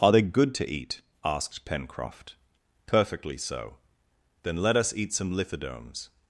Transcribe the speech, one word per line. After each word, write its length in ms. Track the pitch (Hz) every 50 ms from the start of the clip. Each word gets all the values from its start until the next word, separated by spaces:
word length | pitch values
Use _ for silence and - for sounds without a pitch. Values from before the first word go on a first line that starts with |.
"Are 100 | 98 104
they 120 | 104 113
good 340 | 104 90 87 123 143 135 131
to 160 | - - -
eat?" 320 | 76 73 62 - - - _ _ _ _ -
asked 400 | 80 76 73 - - - - _
Pencroft. 720 | - 85 73 65 - - - 62 60 - - - - - _ _ _ _ _ _ _ _ _ _
"Perfectly 500 | - - 110 101 - - 78 - 78 67
so." 420 | 67 - - 69 62 57 55 - _ _ _ _ _ _ _ _ _ _ _ _ _ -
"Then 140 | 87 82
let 180 | 85 95 110 117
us 180 | 120 113 - -
eat 200 | 107 107 101 -
some 180 | - 98 92
lithodomes." 800 | 90 95 92 - - 73 69 67 64 60 58 58 - - - - _ _ _